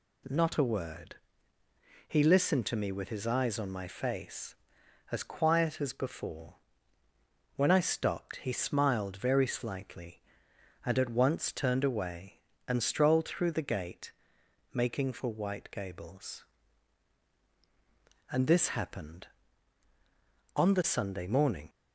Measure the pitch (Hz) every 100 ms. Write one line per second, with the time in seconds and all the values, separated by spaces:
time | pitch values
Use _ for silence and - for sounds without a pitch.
0 | _ _ - 143 165 - 127 107 85 80
1 | - - _ _ _ _ _ _ _ -
2 | _ 151 151 185 - 135 107 110 101 95
3 | 95 107 113 127 127 104 98 95 92 -
4 | 131 98 90 - - - _ _ _ _
5 | _ 120 - - 160 165 160 - 139 -
6 | 131 - 101 80 82 - _ _ _ _
7 | _ _ _ _ _ - 143 185 - -
8 | 107 87 _ - 131 123 - 143 143 117
9 | 98 95 123 135 131 - 110 95 - 95
10 | 87 - _ _ _ _ _ _ - 120
11 | 123 117 131 160 - - 131 127 139 117
12 | 90 87 95 _ _ _ - 123 - -
13 | 147 160 160 - 175 160 143 104 90 -
14 | - _ _ _ _ _ _ 123 123 -
15 | 135 123 123 107 101 101 - - 95 87
16 | 87 95 - - - _ _ _ _ _
17 | _ _ _ _ _ _ _ _ _ _
18 | _ _ _ 131 131 175 - - 92 -
19 | 76 85 - _ _ _ _ _ _ _
20 | _ _ _ _ _ - 180 185 - -
21 | 98 95 90 123 147 82 76 _ _